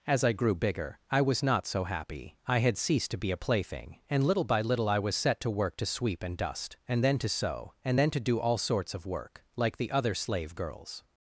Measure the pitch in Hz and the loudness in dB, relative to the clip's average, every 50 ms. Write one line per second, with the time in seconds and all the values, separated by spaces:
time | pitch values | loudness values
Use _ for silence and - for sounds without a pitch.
0 | _ - 143 127 - 120 110 90 120 113 98 85 117 104 90 95 80 69 - _ | _ 2 2 4 4 2 2 4 4 2 4 4 2 0 0 -2 -6 -6 -8 _
1 | _ _ 131 139 143 135 127 - 143 135 123 101 - - - 98 92 87 92 80 | _ _ 2 2 4 4 2 2 2 2 2 0 0 -2 -2 -2 0 0 -4 -6
2 | 78 - 78 69 62 - - _ _ - 127 120 117 127 104 - - - 165 120 | -4 -6 -8 -10 -10 -12 -18 _ _ 0 0 4 4 2 2 2 0 2 2 0
3 | - - - 98 - 95 90 - - - 120 104 90 - - 64 58 85 82 - | 0 -2 -4 -4 -2 -2 -2 -2 0 0 0 0 0 -4 -8 -10 -10 -14 -16 -18
4 | _ _ 147 139 135 151 196 196 147 107 120 107 110 113 123 117 113 104 104 104 | _ _ 0 2 4 4 2 2 2 2 2 2 2 2 0 2 2 2 2 2
5 | 98 104 95 - - 143 117 _ - 120 104 98 101 87 - - 104 - - - | 2 0 -2 0 0 0 0 _ -2 -2 0 0 0 0 0 -4 -4 -4 -2 -2
6 | 123 117 87 - - 87 87 82 92 76 62 - - - - _ _ - 120 120 | -2 -2 -2 -2 -4 -6 -2 -2 -2 -4 -4 -8 -10 -12 -14 _ _ -2 0 2
7 | 120 135 139 131 - 107 - - 123 87 69 - 117 - _ _ _ 131 127 131 | 2 2 2 2 0 -2 -2 -2 -2 -2 -4 -4 -10 -14 _ _ _ 0 2 4
8 | 143 156 - 135 107 123 120 110 - 117 120 117 - - 123 101 90 - - 92 | 4 2 2 0 0 2 0 2 2 0 0 0 0 0 0 0 0 -2 -8 -8
9 | 82 95 92 76 57 - _ - _ _ _ - 117 117 - - 127 - - 139 | -4 -4 -4 -4 -6 -10 _ -20 _ _ _ -2 -2 -2 0 -2 -4 0 0 0
10 | 117 117 92 - - - 107 90 80 78 85 85 90 76 - - - - - - | 0 0 -2 -2 -2 -2 -2 -2 -2 -6 -6 -6 -6 -6 -6 -10 -14 -16 -16 -16
11 | _ _ _ _ _ | _ _ _ _ _